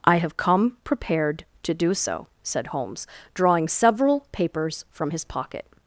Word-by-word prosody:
"I 170 +1 +7
have 165 -2 -2
come 200 +7 +4
prepared 160 - -1 0.2
to 165 - -2
do 170 +3 +2
so," 195 - -2
said - - -3
Holmes, - - -6 0.3
drawing 175 -3 +4
several 275 +8 +4
papers 160 -3 -3
from 155 -3 -4
his 160 +1 -4
pocket. - - -8
170 Hz, 155 wpm, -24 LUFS, 160-205 Hz, 0.3 s, I